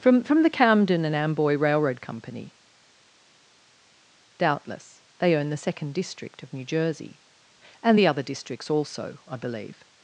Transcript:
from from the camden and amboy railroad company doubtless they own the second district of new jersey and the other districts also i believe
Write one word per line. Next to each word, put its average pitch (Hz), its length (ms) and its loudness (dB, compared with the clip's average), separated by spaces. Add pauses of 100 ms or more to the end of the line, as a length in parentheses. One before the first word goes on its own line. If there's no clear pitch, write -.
from 247 220 6
from 302 180 4
the 320 80 6
camden 202 560 4
and 156 100 -2
amboy 151 420 0
railroad 147 440 0
company 117 540 -14 (1800)
doubtless - 640 -4 (160)
they 175 160 2
own 147 160 -2
the 147 60 -4
second 151 360 -8
district - 520 -10
of 135 80 -18
new 131 120 -12
jersey 160 540 -6 (640)
and 226 160 6
the 202 100 6
other 143 160 2
districts - 460 -10
also 147 580 -4
i 131 100 -12
believe 113 500 -10 (160)